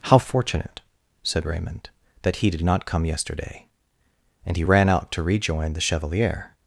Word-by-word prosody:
"How 130 - +9
fortunate!" 125 0 -2 0.4
said - - -1
Raymond, - - -7 0.3
"that 90 0 0
he 105 - +3
did 85 -3 -5
not 90 +2 +2
come 80 -2 -1
yesterday;" 80 -1 -5 0.8
and 85 - -3
he 85 - -1
ran 95 +3 +6
out 95 - +1
to 85 - -3
rejoin 80 -4 -1
the 80 - -7
chevalier. 95 +5 -1
90 Hz, 160 wpm, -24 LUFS, 80-100 Hz, 0.8 s, How